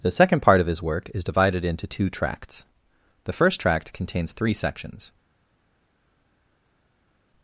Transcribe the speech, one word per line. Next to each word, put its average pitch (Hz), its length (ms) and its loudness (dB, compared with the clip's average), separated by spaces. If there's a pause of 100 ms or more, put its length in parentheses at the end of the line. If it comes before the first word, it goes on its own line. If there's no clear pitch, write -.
The 92 100 0
second 180 300 4
part 95 180 8
of 85 80 2
his 85 140 -4
work 80 320 -4
is 95 100 -6
divided 92 400 2
into 85 220 -2
two - 240 -2
tracts. - 540 -6 (640)
The - 80 -6
first 180 280 0
tract 82 320 0
contains 87 380 -4
three 110 220 -2
sections. - 580 -8 (2250)